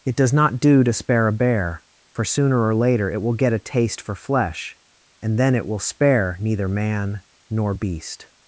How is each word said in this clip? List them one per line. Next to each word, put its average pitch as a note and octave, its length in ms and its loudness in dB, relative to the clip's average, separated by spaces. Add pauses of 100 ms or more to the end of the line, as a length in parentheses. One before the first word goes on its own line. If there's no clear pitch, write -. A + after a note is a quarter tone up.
It B2 100 -2
does B2+ 180 2
not D3 260 2
do C#3+ 240 6
to A#2+ 100 2
spare A#2 340 0
a G#2+ 60 2
bear, G#2+ 500 -2 (300)
for A2+ 120 -4
sooner C3 400 0
or A2 100 2
later A2+ 360 2
it G2+ 100 -4
will A#2 120 -2
get A#2 200 2
a A2 60 0
taste A#2 420 -2
for G2+ 140 -8
flesh, A2+ 600 -4 (440)
and A2 160 -2
then C3 160 2
it A2+ 140 -2
will G#2 120 -4
spare G#2+ 640 0
neither G#2 260 -2
man G2+ 540 -2 (280)
nor G#2+ 240 -2
beast. F2 580 -6 (180)